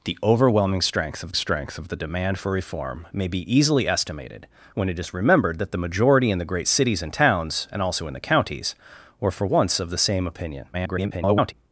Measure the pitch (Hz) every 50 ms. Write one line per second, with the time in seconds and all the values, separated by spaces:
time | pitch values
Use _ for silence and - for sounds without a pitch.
0 | _ - 87 - - 107 117 113 135 127 107 107 98 95 98 90 82 - - 90
1 | 80 76 - - - 85 - - - - 85 76 71 - - - 80 80 87 -
2 | 85 76 82 90 92 95 98 95 - 98 95 95 90 - - 78 69 67 64 73
3 | 85 - - 101 95 90 87 92 85 87 120 139 147 151 151 131 101 76 92 -
4 | - - 82 73 64 55 52 53 - _ _ - - - _ 113 95 95 87 85
5 | 85 - - 90 98 139 185 160 95 85 80 82 101 - - 90 85 85 87 95
6 | 113 135 139 131 127 113 98 90 85 76 90 87 - - - - 131 123 104 85
7 | 85 78 - - 147 135 101 87 82 78 - - - - - 101 95 92 87 -
8 | 85 76 65 62 - - 160 147 - - 78 65 - - - _ - - - -
9 | - - _ _ 110 98 - - 101 95 135 147 117 92 - - 90 85 85 80
10 | - - 101 92 90 85 - - 90 80 71 67 62 - - 90 92 90 92 90
11 | 95 101 - 90 87 98 104 104 131 - - _ _ _